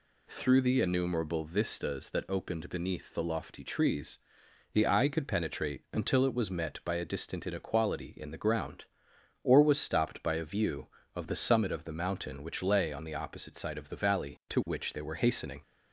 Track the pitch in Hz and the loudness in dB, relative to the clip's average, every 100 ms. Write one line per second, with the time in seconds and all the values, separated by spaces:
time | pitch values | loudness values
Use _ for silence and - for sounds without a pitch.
0 | _ _ _ - - 131 127 127 92 90 | _ _ _ -4 4 6 6 2 2 2
1 | 87 87 80 82 80 90 107 - 76 69 | 2 0 0 -2 0 0 0 0 -2 -4
2 | - 87 - 95 - 82 - 90 90 90 | -4 -6 -2 -4 -2 -6 -4 -4 -2 -4
3 | - - 85 80 - - 67 - 156 76 | -4 -4 -2 -2 -6 -14 -8 0 0 0
4 | 71 - _ _ _ _ _ 104 - 98 | -4 -10 _ _ _ _ _ 2 4 4
5 | 143 147 143 95 82 - 76 69 _ 113 | 2 0 0 -2 -2 -2 -4 -4 _ -4
6 | 104 131 135 120 101 90 80 - - 87 | 2 2 2 0 -2 -2 -4 -4 -4 -4
7 | 85 95 - 90 90 82 - 110 110 80 | -2 -4 -4 -6 -6 -8 -2 0 2 -2
8 | - - 76 - 107 113 80 - - _ | -8 -10 -10 -2 0 0 -4 -10 -20 _
9 | _ _ _ _ - 135 151 139 - 85 | _ _ _ _ 6 8 8 4 4 2
10 | 80 - 82 80 80 98 104 73 - _ | 0 -2 -2 0 -2 0 0 0 -8 _
11 | _ 90 80 - - 113 98 82 80 80 | _ -8 -2 0 4 4 4 -2 -4 -4
12 | 90 95 - 69 76 - 92 101 82 71 | -2 -2 -6 -8 -8 -4 2 2 2 -4
13 | 80 76 78 - - - 80 73 73 85 | -6 -6 -6 -6 -8 -6 -6 -6 -8 -2
14 | 101 98 71 71 _ - 90 78 - - | 0 0 -2 -10 _ -2 0 -4 -4 -6
15 | 76 78 123 - 76 65 _ _ _ | -8 2 2 2 -2 -10 _ _ _